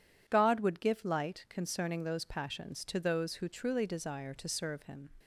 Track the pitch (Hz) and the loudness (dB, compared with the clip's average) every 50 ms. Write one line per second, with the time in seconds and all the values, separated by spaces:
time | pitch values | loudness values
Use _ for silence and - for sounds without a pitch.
0 | _ - - - - _ - 214 214 226 233 220 208 196 170 - - 220 220 - | _ -20 -20 -20 -4 _ 6 8 8 8 6 6 4 2 2 4 2 2 2 2
1 | - 185 165 151 147 165 185 - - _ - - 175 - - - 175 170 170 170 | 0 0 0 2 0 -2 -4 -10 -16 _ -4 -4 -4 -2 -2 -2 0 0 0 -2
2 | 165 160 165 165 - _ - 160 139 139 - - - - - - - - - 185 | 0 -2 -2 -2 -4 _ -6 -6 -4 -4 -6 -8 -8 -10 -10 -8 -8 -4 -4 0
3 | 165 175 165 165 165 165 - - 185 170 - - - 247 262 247 220 180 180 165 | 2 2 2 2 0 -2 -4 -4 -6 -6 -6 -4 -2 0 0 0 0 0 -2 -4
4 | - 160 143 139 139 135 135 - - 165 - - 175 156 147 147 - - 143 143 | -4 -6 -6 -6 -6 -8 -8 -8 -6 -4 -4 -2 -2 -4 -4 -6 -10 -14 -14 -14
5 | 139 143 - - - | -14 -16 -18 -20 -20